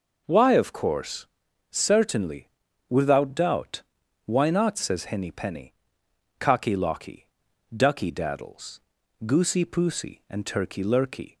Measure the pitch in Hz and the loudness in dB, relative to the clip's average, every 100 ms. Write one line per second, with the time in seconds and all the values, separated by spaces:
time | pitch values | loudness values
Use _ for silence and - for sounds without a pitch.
0 | _ _ - 180 262 190 98 - 92 73 | _ _ 2 6 6 6 2 -2 -2 -2
1 | - - - _ _ _ _ - - 214 | -6 -14 -16 _ _ _ _ -4 4 4
2 | 214 110 87 71 _ _ _ _ _ 123 | 4 -2 -4 -8 _ _ _ _ _ 2
3 | 139 139 139 131 175 107 - - _ _ | 6 4 4 -2 0 0 -4 -16 _ _
4 | _ _ - 120 151 180 226 - - 90 | _ _ -2 0 2 2 0 -4 -4 -4
5 | - 104 90 - 101 80 64 _ _ _ | -4 -6 -6 -8 -10 -10 -16 _ _ _
6 | _ _ _ _ - 123 - 98 85 78 | _ _ _ _ 2 2 2 0 -2 -4
7 | - - _ _ _ _ _ 110 135 147 | -10 -18 _ _ _ _ _ 2 2 2
8 | 90 78 78 71 50 - - - _ _ | -6 -4 -6 -6 -12 -16 -20 -20 _ _
9 | _ _ 110 147 175 180 170 - 175 - | _ _ 0 2 2 0 -2 0 -2 -2
10 | - - _ 101 101 107 92 - 95 123 | -10 -16 _ -8 -4 -4 -4 -4 0 0
11 | 131 - - _ | 0 -8 -14 _